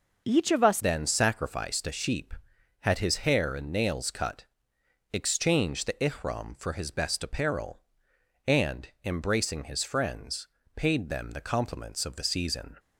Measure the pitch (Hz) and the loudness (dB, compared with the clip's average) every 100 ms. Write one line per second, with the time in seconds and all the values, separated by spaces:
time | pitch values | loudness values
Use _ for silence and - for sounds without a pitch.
0 | _ _ - 269 - 302 226 196 95 80 | _ _ 4 4 6 6 6 6 2 2
1 | 76 - 110 - - 62 - - - - | 0 4 4 4 -4 -4 -4 -4 -4 -4
2 | - 95 - - - _ _ _ - 90 | -2 -2 -4 -14 -14 _ _ _ 0 2
3 | 92 - 156 131 76 69 71 95 110 69 | 2 0 2 2 2 -4 -2 0 0 0
4 | - - - - _ _ _ _ _ _ | -4 -4 -4 -4 _ _ _ _ _ _
5 | _ 98 - - 165 170 87 69 - - | _ -4 -2 0 4 4 2 -2 -4 0
6 | 143 - - 58 110 - - 80 76 - | -2 -2 -6 -6 -8 -8 -6 -4 -4 -4
7 | 76 - - - 151 95 50 - _ _ | -2 -2 -4 -2 0 -2 -4 -12 _ _
8 | _ _ _ _ - 143 80 65 67 _ | _ _ _ _ 2 4 4 -2 -12 _
9 | 101 90 92 110 - 78 69 71 - 131 | -4 -2 2 0 0 -6 -6 -6 -2 0
10 | 110 58 - - - _ _ - 156 156 | -2 -4 -8 -10 -10 _ _ -2 2 2
11 | 80 71 58 65 - 120 120 - 57 - | 0 -6 -6 -10 -2 0 0 -6 -8 -6
12 | - - - 92 85 - - - _ | -6 -4 -2 -2 -2 -4 -8 -16 _